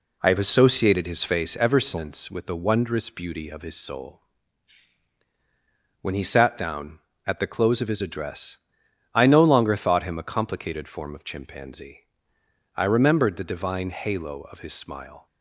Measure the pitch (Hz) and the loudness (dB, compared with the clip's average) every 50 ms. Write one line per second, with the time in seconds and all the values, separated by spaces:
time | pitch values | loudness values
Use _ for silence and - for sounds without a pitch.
0 | _ _ _ _ - 92 92 95 101 - - 131 131 131 - - 117 107 98 90 | _ _ _ _ 2 2 2 2 0 2 6 6 6 6 6 4 4 4 4 4
1 | 82 87 85 - - - 90 85 80 78 - - 117 120 135 135 - - - 85 | 2 -2 -4 -6 -2 0 0 -2 -2 -4 -2 0 0 2 2 2 2 0 -4 -4
2 | 80 73 73 - - - 98 90 - - 90 85 87 104 110 117 120 110 117 113 | -8 -8 -8 -10 -10 -8 -10 -10 -8 -8 -8 -4 0 2 2 2 2 0 -2 -4
3 | - - _ - 90 87 80 80 78 76 76 76 85 82 - - - - 71 67 | -4 -6 _ -8 -10 -8 -8 -8 -10 -10 -12 -12 -10 -8 -8 -8 -6 -8 -8 -10
4 | 65 65 - _ _ _ _ _ _ _ _ _ _ _ _ _ _ _ _ _ | -10 -14 -16 _ _ _ _ _ _ _ _ _ _ _ _ _ _ _ _ _
5 | _ _ _ _ _ _ _ _ _ _ _ _ _ _ _ _ _ _ _ _ | _ _ _ _ _ _ _ _ _ _ _ _ _ _ _ _ _ _ _ _
6 | - 98 92 101 98 - - 120 120 - - - 90 82 78 73 73 73 80 _ | -6 -4 -2 -2 -2 2 6 6 6 4 2 -4 -6 -6 -6 -6 -10 -12 -16 _
7 | _ _ _ _ _ - 95 _ 98 - - - 113 113 120 - 123 104 110 - | _ _ _ _ _ -6 -4 _ -4 -6 0 2 2 2 2 0 -2 -4 -4 -4
8 | 101 82 - 78 76 71 - - - - - _ _ _ _ _ _ _ _ _ | -6 -6 -6 -8 -8 -8 -8 -10 -10 -12 -14 _ _ _ _ _ _ _ _ _
9 | _ _ _ 113 123 131 143 156 165 160 143 123 113 104 104 - - 98 87 87 | _ _ _ 6 8 8 8 8 8 8 6 4 4 2 0 0 2 2 2 2
10 | 80 90 85 82 82 - - 110 110 - 95 87 - 87 78 78 73 - - 85 | 0 -4 -8 -8 -8 -6 -4 -4 -4 -4 -6 -8 -8 -8 -8 -8 -10 -10 -12 -10
11 | 76 73 73 71 _ - - 73 67 - - 71 67 67 64 - 69 69 69 _ | -10 -10 -12 -12 _ -12 -12 -12 -14 -14 -16 -14 -14 -14 -14 -16 -16 -18 -20 _
12 | _ _ _ _ _ _ _ _ _ _ _ _ _ _ _ - 92 98 107 117 | _ _ _ _ _ _ _ _ _ _ _ _ _ _ _ -2 0 2 4 4
13 | 131 147 160 160 135 104 87 - 90 - 95 87 95 92 92 92 92 92 87 - | 4 4 4 4 2 0 -2 -4 -8 -8 -6 -4 -4 -4 -2 -4 -4 -6 -8 -8
14 | - 110 101 90 80 76 71 71 71 - - - - 78 - - - - 73 69 | -6 -6 -6 -4 -6 -8 -10 -12 -12 -16 -18 -16 -10 -8 -8 -8 -8 -10 -12 -14
15 | 65 64 71 - _ _ _ _ | -14 -16 -20 -20 _ _ _ _